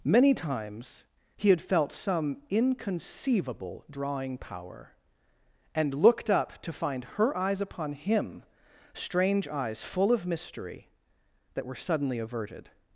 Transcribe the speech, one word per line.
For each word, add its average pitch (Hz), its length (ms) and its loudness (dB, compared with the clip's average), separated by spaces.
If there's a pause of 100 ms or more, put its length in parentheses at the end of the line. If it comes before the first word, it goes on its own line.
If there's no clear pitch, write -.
Many 254 300 6
times 117 720 -6 (300)
he 208 140 4
had 180 120 6
felt 160 300 2
some 156 460 -2 (120)
inconceivable 190 1400 -2
drawing 139 480 -4
power, 92 560 -12 (800)
and 151 200 0
looked 202 360 6
up 160 340 0
to 165 100 -6
find 135 300 -4
her 226 340 0
eyes 190 240 -2
upon 165 320 -6
him, 151 500 -2 (500)
strange 196 540 0
eyes 123 360 -4
full 196 280 0
of 196 140 2
mystery, 117 640 -8 (640)
that - 120 -6
were 127 100 -8
suddenly 143 440 0
averted. 110 500 -6 (260)